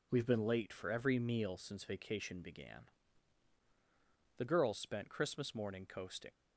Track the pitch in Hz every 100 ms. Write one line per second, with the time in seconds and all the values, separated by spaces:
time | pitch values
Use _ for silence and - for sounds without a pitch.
0 | _ 123 117 113 107 117 98 - 92 95
1 | 135 127 117 117 104 92 - 98 - 98
2 | - 104 - 90 85 76 64 53 120 _
3 | _ _ _ _ _ _ _ _ _ _
4 | _ _ _ - 123 170 127 101 - 104
5 | - - 151 - 139 110 104 95 95 -
6 | 92 - - _ _